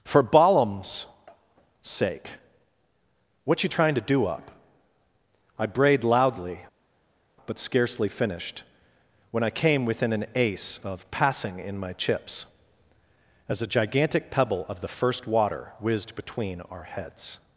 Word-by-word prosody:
"For 145 - +6
Balaam's 130 - +5 0.8
sake! - - -4 1.1
what 160 +3 +2
you 190 - +1
trying 155 -5 +3
to 120 - +1
do 135 +4 +2
up" - - -6 1.1
I 110 - +1
brayed 135 +4 +4
loudly, 115 -8 +2 0.8
but - - -7
scarcely 120 -4 0
finished 100 -5 -5 0.7
when 115 0 0
I 110 - +1
came 140 +1 +2
within 115 +1 0
an 105 -1 -2
ace 115 -7 0
of 95 -1 -10
"passing 125 -9 0
in 100 +1 -9
my 90 -1 -7
chips," 90 - -3 1.0
as - - -3
a - - -1
gigantic 135 +9 +1
pebble - - 0
of - - -9
the - - -6
first 125 0 -2
water 110 -2 0
whizzed 110 0 -2
between 95 -8 -7
our 90 - -14
heads. - - -10
115 Hz, 130 wpm, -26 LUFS, 100-135 Hz, 1.1 s, For